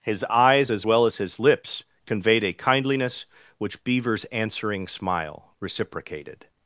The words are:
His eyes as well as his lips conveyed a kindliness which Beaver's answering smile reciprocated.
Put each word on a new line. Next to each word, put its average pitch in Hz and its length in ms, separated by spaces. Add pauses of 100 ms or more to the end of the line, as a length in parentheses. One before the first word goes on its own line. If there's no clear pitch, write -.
His 104 280
eyes 127 420
as 107 180
well 113 220
as 110 100
his 95 220
lips - 440 (220)
conveyed 110 400
a 92 80
kindliness 135 720 (320)
which - 260
Beaver's 120 420
answering 107 640
smile 85 720
reciprocated. 78 880 (200)